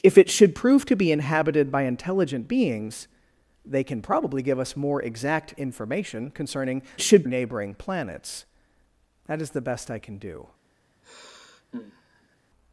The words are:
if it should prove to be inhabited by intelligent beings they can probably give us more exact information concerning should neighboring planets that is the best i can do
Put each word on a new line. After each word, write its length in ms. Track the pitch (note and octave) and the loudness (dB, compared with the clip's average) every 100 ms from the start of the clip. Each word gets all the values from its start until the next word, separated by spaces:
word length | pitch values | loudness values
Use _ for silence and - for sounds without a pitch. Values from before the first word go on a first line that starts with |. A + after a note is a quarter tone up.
if 140 | F#3+ G3 | 10 8
it 120 | F#3 | 8
should 260 | - G3+ | 6 6
prove 300 | - A#3+ C#4 | 6 4 4
to 100 | - | 4
be 160 | A3 F3 | 2 2
inhabited 600 | D3+ C#3 D#3 D#3 D3+ C#3 | 2 0 0 2 2 2
by 120 | C#3 | 0
intelligent 680 | C3+ B2 F3+ F#3+ D#3 C3 A2+ | -2 -4 -4 -2 -2 -4 -4
beings 600 | B3 G3 A2 G#2+ - - _ _ _ _ _ - | -2 0 -2 -8 -12 -18 _ _ _ _ _ -4
they 180 | C3+ | -4
can 160 | C3+ B2 | -2 -8
probably 420 | - G3 A3 C3+ | -2 -2 -2 -4
give 160 | B2+ B2+ | -2 -2
us 180 | B2+ C#3 | -4 -6
more 260 | C#3+ C#3+ | -4 -4
exact 520 | A#2+ A2 C#3 D#3 - - | -6 -6 -4 -4 -6 -10
information 720 | C3+ - A2 D#3+ G3+ A2+ B2+ | -10 -8 -6 -6 -6 -10 -12
concerning 520 | - D3 C#3 C3 C3 C3 - | -10 -8 -6 -6 -6 -10 -8
should 260 | - G3+ C3 | 6 6 6
neighboring 480 | B2+ A#2+ A#2+ G2+ | -2 -2 -4 -6
planets 720 | G2 - F#3 A2+ D#2 - - - _ _ _ _ _ _ _ - | -10 -8 -6 -6 -10 -14 -16 -18 _ _ _ _ _ _ _ -10
that 140 | D#3 | -8
is 80 | D#3 | -6
the 120 | C#3+ | -6
best 280 | B2+ A#2+ - | -6 -8 -8
i 80 | A2+ | -12
can 200 | - G2 | -12 -14
do 300 | G2 D2+ - _ _ _ _ _ _ - - - - _ _ A#3+ G#3 _ _ _ _ _ _ _ _ | -14 -14 -18 _ _ _ _ _ _ -20 -20 -20 -20 _ _ -18 -18 _ _ _ _ _ _ _ _